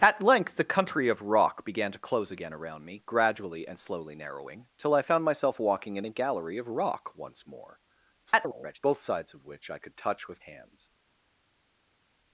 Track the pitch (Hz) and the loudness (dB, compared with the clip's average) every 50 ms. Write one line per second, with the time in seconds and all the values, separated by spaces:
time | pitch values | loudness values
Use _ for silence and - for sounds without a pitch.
0 | 196 214 208 - 190 226 262 226 175 - - - 160 - - 190 190 - - 156 | 8 6 6 6 6 6 6 6 4 0 0 -2 0 2 2 2 2 2 0 2
1 | 127 117 107 - 104 101 107 107 95 78 - - - 110 95 110 104 101 101 107 | 2 2 2 2 2 4 6 6 6 4 2 -4 -10 -6 -2 -2 -2 -2 -4 -8
2 | - - 135 117 101 90 95 90 87 80 78 78 82 80 78 76 76 85 95 104 | -4 -2 0 0 0 -4 -8 -10 -10 -10 -10 -10 -10 -10 -10 -12 -14 -14 -16 -16
3 | _ - 117 117 113 110 107 104 101 90 82 82 80 - 90 - - - 98 85 | _ 0 2 4 4 4 2 0 -8 -8 -8 -8 -10 -10 -10 -12 -8 -8 -8 -8
4 | 80 78 76 78 76 71 71 69 69 65 69 110 123 _ _ - - 151 147 143 | -6 -10 -12 -12 -12 -10 -10 -10 -12 -12 -14 -16 -18 _ _ -4 2 4 4 4
5 | 131 - 170 165 160 156 147 - - 135 123 - 113 104 98 95 - 110 101 98 | 6 4 2 4 4 2 2 2 2 0 0 2 2 2 2 2 -2 -6 -6 -6
6 | 104 110 107 - 127 139 127 92 82 82 92 117 120 120 113 143 196 190 - - | -6 -6 -4 -2 -2 -2 -2 -2 -4 -6 -6 -6 -6 -6 -4 -2 -2 -2 -2 -4
7 | _ - _ 78 73 67 - - - - 67 60 - - - _ _ _ _ _ | _ -14 _ -12 -14 -14 -14 -16 -16 -16 -16 -16 -18 -20 -20 _ _ _ _ _
8 | _ _ _ _ _ - - 226 - 135 - - - 76 - - - 139 143 - | _ _ _ _ _ 2 2 2 2 0 -8 -8 -12 -12 -12 0 2 2 2 2
9 | - - 101 85 80 - - 71 67 71 73 73 - - 78 73 - 85 _ - | 0 -2 -2 -2 -4 -8 -18 -20 _ -18 -16 -16 -12 -12 -12 -12 -12 -16 _ -6
10 | - 107 101 - - - 87 _ - - 73 65 57 _ _ - - _ _ _ | -4 -4 -2 -2 -6 -14 -14 _ -16 -20 -20 -20 -20 _ _ -20 -20 _ _ _
11 | _ _ _ _ _ _ _ _ _ _ _ _ _ _ _ _ _ _ _ _ | _ _ _ _ _ _ _ _ _ _ _ _ _ _ _ _ _ _ _ _
12 | _ _ _ _ _ _ | _ _ _ _ _ _